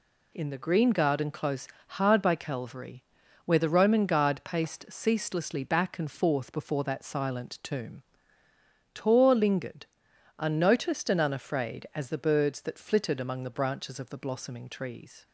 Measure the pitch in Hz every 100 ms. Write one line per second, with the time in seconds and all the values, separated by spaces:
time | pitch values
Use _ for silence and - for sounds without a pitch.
0 | _ _ _ - 147 135 160 185 247 196
1 | 147 143 151 - 147 135 - - _ -
2 | 196 214 190 165 - 131 123 127 117 117
3 | _ _ _ _ - 165 156 175 202 220
4 | 202 160 143 139 - 170 160 - - -
5 | 226 226 - 180 - 151 131 165 185 -
6 | 151 - 175 143 127 156 - 143 139 135
7 | - 143 135 123 123 - - 139 110 123
8 | _ _ _ _ _ _ _ _ _ -
9 | 220 233 262 247 208 190 - - - _
10 | _ _ _ - 156 156 175 240 - 311
11 | - 180 147 139 - 143 117 123 - 156
12 | 131 151 160 151 147 143 - - - 214
13 | - 131 127 127 127 117 131 135 - 131
14 | 127 135 139 127 - 120 120 - 131 113
15 | - - _